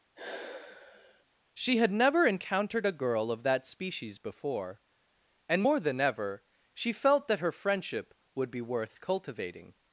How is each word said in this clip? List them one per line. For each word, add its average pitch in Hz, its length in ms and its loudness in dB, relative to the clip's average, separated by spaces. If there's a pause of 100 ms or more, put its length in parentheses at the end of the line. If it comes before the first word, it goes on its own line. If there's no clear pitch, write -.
(1500)
She 254 240 0
had 226 140 4
never 277 340 6
encountered 202 600 0
a 196 80 2
girl 117 380 0
of 117 120 -4
that 131 220 2
species 127 540 -8
before, 104 640 -6 (680)
and 180 140 2
more 269 200 4
than 135 180 0
ever 107 460 0 (300)
she 233 180 -2
felt 277 340 4
that 196 140 0
her 170 100 0
friendship 185 640 -4 (220)
would 131 160 -2
be 123 100 -6
worth 113 400 -4
cultivating. 95 760 -6 (180)